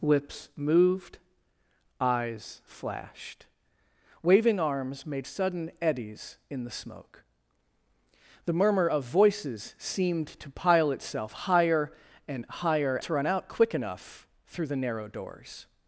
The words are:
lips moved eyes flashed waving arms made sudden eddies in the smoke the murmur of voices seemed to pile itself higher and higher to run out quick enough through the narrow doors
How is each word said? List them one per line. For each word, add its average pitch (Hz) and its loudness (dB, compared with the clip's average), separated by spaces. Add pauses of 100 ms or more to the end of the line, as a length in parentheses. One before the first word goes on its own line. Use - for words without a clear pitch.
lips 147 0
moved 175 2 (800)
eyes 120 -2
flashed - -10 (800)
waving 208 6
arms 139 -4
made 139 -6
sudden 180 -4 (100)
eddies 120 -4 (120)
in 131 -6
the 120 -8
smoke - -16 (1200)
the 170 -2
murmur 190 2
of 143 0
voices 143 2
seemed 170 -2
to - -16
pile 165 4
itself 123 -6
higher 165 2 (340)
and 131 -6
higher 147 0
to - -6
run 143 0
out 185 -2
quick 226 2
enough 104 -8 (200)
through 165 -6
the 139 -4
narrow 113 -4
doors - -12 (220)